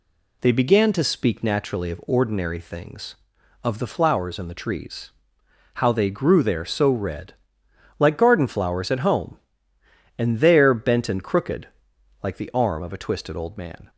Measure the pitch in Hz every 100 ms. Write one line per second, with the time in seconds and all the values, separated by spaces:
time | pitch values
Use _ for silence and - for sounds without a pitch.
0 | _ _ _ _ 127 120 131 196 220 196
1 | 139 - 120 110 113 104 - 98 87 85
2 | - 123 120 104 85 85 - 87 - -
3 | - - _ _ _ _ 123 107 123 -
4 | 160 117 90 - 87 85 120 87 - -
5 | - _ _ _ _ _ _ - 123 113
6 | 101 101 143 190 110 82 85 - 143 120
7 | 98 76 - _ _ _ _ _ _ _
8 | 147 147 240 226 131 - 90 90 95 127
9 | 170 131 - - _ _ _ _ _ _
10 | _ - 117 113 160 165 139 120 123 120
11 | 120 95 - 175 - 76 - _ _ _
12 | _ _ 101 - 107 127 117 80 87 92
13 | - 98 - 85 85 104 87 - -